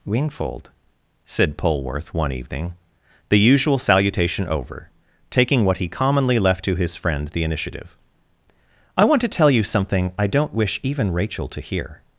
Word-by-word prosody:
Wingfold," 105 - -4 0.5
said 75 0 +1
Polwarth 75 -2 -3
one 80 -4 -1
evening, 70 +7 -8 0.5
the 105 - +6
usual 135 +6 +5
salutation 95 -4 +2
over, 75 -4 -6 0.4
taking 125 -1 +3
what 95 -2 +1
he 90 - -3
commonly 130 - +1
left 95 -2 +1
to 95 - 0
his 85 -2 -1
friend 75 -5 -3
the 85 +1 -3
initiative, 80 +2 -6 1.0
"I 200 - +7
want 275 +2 +4
to 235 - +1
tell 155 -7 +4
you 115 -5 +3
something 95 -3 0
I 105 - +1
don't 145 +9 0
wish 110 -2 0
even 135 -8 -2
Rachel 90 +1 -3
to - - -9
hear." - - -7
95 Hz, 160 wpm, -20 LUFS, 80-125 Hz, 1.0 s, I